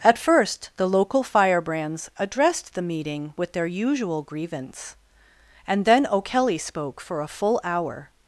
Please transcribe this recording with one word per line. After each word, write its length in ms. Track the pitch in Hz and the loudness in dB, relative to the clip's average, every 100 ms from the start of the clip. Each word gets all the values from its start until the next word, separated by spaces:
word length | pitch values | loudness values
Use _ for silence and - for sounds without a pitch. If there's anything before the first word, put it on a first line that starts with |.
At 140 | - 233 | 6 4
first 540 | - 320 202 - - - | 4 4 4 -4 -12 -4
the 100 | 185 | 2
local 340 | 190 196 269 | 2 2 0
firebrands 840 | 247 214 190 175 165 160 151 160 - - | 2 2 4 2 0 -4 -4 -6 -10 -6
addressed 560 | 196 247 311 247 - | -6 2 2 2 -8
the 80 | - | -6
meeting 520 | 175 160 151 147 151 | -4 -4 -6 -6 -8
with 180 | 151 175 | -6 -6
their 140 | 180 170 | -2 -4
usual 560 | 180 240 285 202 156 | -2 -2 0 -2 -4
grievance, 720 | 147 151 165 151 131 - - - _ _ _ _ _ _ - | -6 -8 -6 -8 -10 -14 -18 -18 _ _ _ _ _ _ -2
and 180 | 202 | 0
then 220 | 202 240 285 | 4 4 4
O'Kelly 500 | 196 - 254 254 160 | 0 0 0 2 -2
spoke 440 | - - 143 - | -6 -6 -8 -10
for 200 | - 165 | -8 -6
a 60 | 151 | -6
full 320 | - 202 - | -2 0 0
hour. 460 | 175 175 160 117 143 _ | -2 -2 -4 -8 -16 _